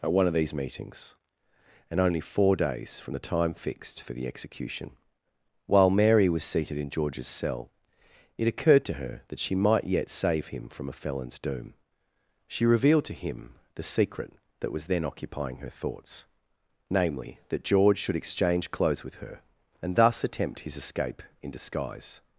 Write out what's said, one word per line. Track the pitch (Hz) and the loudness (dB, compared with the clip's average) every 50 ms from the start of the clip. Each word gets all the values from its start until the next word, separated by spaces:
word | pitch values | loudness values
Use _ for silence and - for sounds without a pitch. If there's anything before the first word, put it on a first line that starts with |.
| - | 0
At | 78 87 | 2 2
one | 95 92 | 4 4
of | 90 80 | 4 2
these | 80 80 73 78 | 2 0 0 -2
meetings, | 73 69 65 - - 52 50 - - - - - _ _ _ _ _ _ _ _ _ _ _ _ _ _ _ | -4 -6 -6 -6 -10 -12 -12 -12 -14 -16 -16 -18 _ _ _ _ _ _ _ _ _ _ _ _ _ _ _
and | 87 87 | 0 2
only | 92 90 87 80 | 2 4 2 0
four | - - - - 101 98 95 | -4 -4 0 4 4 4 4
days | 82 87 71 62 57 55 - - - | 4 2 -2 -2 -4 -8 -8 -8 -8
from | - - | -8 -6
the | 69 69 - | -8 -6 -4
time | - 87 85 85 82 80 | -2 0 0 0 0 -2
fixed | - - - - _ - - - - | -4 -6 -8 -8 _ -10 -10 -10 -10
for | - - 62 | -10 -10 -8
the | 62 64 | -6 -6
execution, | 62 - - - - - - 64 62 - - - - - _ _ _ _ _ _ _ _ _ _ _ _ _ _ | -6 -6 -8 -10 -10 -8 -10 -8 -8 -8 -10 -10 -12 -14 _ _ _ _ _ _ _ _ _ _ _ _ _ _
while | - 101 98 95 92 | 4 6 6 8 8
Mary | 95 101 104 110 113 110 98 90 | 6 4 4 6 6 6 4 4
was | 82 82 | 2 2
seated | - - - 85 78 - 76 | 0 0 0 0 -2 -2 -4
in | 73 73 69 | -6 -6 -4
George's | - 80 76 73 69 - 62 | -2 -2 -2 -2 -4 -4 -2
cell, | - - - - 76 64 60 60 - _ _ _ _ _ _ _ _ _ - _ _ _ | -2 -2 0 0 -2 -4 -4 -8 -12 _ _ _ _ _ _ _ _ _ -20 _ _ _
it | - 113 | 0 0
occurred | 113 - - - 160 143 139 - | 0 0 2 4 6 6 6 6
to | - | 0
her | 78 69 67 60 57 - - _ | -6 -4 -6 -8 -8 -12 -12 _
that | - - | -6 -6
she | - - 95 | -2 0 2
might | 95 101 104 113 - - | 4 4 4 4 4 2
yet | 90 92 82 - - | 0 0 -2 0 0
save | - - - 87 85 80 73 - | 0 0 2 2 0 0 -2 -6
him | - 62 57 57 | -10 -10 -10 -12
from | - - 69 | -10 -8 -8
a | 69 67 | -8 -8
felon's | - - 76 69 67 64 62 - - | -8 -6 -6 -4 -4 -6 -8 -12 -8
doom. | - 73 67 62 57 53 - _ _ _ _ _ _ _ _ _ _ _ _ _ _ | -6 -6 -6 -6 -8 -14 -18 _ _ _ _ _ _ _ _ _ _ _ _ _ _
She | _ - - 117 | _ -4 2 4
revealed | 117 117 110 117 143 160 151 147 | 4 4 6 6 4 4 4 2
to | - 80 | -2 -10
him | - - 80 64 58 57 60 - - _ _ _ | -6 -6 -6 -6 -6 -12 -16 -20 -20 _ _ _
the | - | -2
secret | - - - - 104 - - - - - - _ _ _ _ _ | 2 2 4 4 2 2 0 -10 -10 -10 -12 _ _ _ _ _
that | - - | -6 -4
was | 60 78 80 | -4 -6 -2
then | - 95 85 80 | 0 0 0 0
occupying | 71 - - - - - - 71 65 64 | -2 -4 -8 -12 -10 -6 -6 -6 -6 -6
her | 62 - 64 | -8 -10 -12
thoughts, | - - - 71 57 50 - - - - - _ _ _ _ _ _ _ _ _ _ _ _ _ | -10 -6 -6 -6 -6 -6 -12 -12 -12 -12 -14 _ _ _ _ _ _ _ _ _ _ _ _ _
namely | 92 98 90 85 73 65 60 58 - _ _ _ | 2 2 2 2 0 -4 -10 -12 -14 _ _ _
that | - 76 - | -6 -4 0
George | - 101 98 98 104 101 | 2 4 6 6 6 4
should | - - - 87 | 4 0 -2 -2
exchange | 80 - - - - 95 87 87 90 85 - | -2 -2 -4 -2 0 2 2 2 0 -2 -4
clothes | - - 90 80 76 - - | -2 0 0 0 0 -2 -6
with | - - | -14 -12
her, | - - - - - _ _ _ _ _ _ _ _ | -12 -12 -12 -14 -16 _ _ _ _ _ _ _ _
and | - 92 90 | -6 0 4
thus | 107 113 117 117 - - | 6 6 6 4 2 -2
attempt | 120 - - 98 71 - - | -2 -2 -2 -4 -4 -4 -8
his | - 73 67 | -10 -10 -6
escape | 73 - - - - 71 64 - - - - _ _ | -2 -4 -2 -2 -2 -4 -4 -4 -10 -18 -20 _ _
in | - 71 | -12 -10
disguise. | 64 - - - - 80 69 60 50 53 - - - - _ _ _ | -8 -6 -6 -4 -4 -4 -4 -4 -8 -10 -12 -12 -12 -14 _ _ _